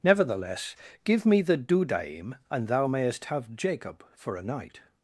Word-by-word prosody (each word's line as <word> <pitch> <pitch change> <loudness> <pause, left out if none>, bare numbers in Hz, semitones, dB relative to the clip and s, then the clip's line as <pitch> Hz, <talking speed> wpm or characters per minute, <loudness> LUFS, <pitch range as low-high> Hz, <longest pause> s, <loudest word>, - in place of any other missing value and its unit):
Nevertheless, 175 - +3 0.3
give 220 0 +3
me 205 -2 +7
the 175 -3 +3
dudaim, 125 - -1
and 125 -6 -3
thou 130 +3 +2
mayest 130 -3 -1
have 125 -7 -5
Jacob 185 +3 -4
for - - -7
a - - -10
night.' - - -8
135 Hz, 155 wpm, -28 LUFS, 115-185 Hz, 0.3 s, me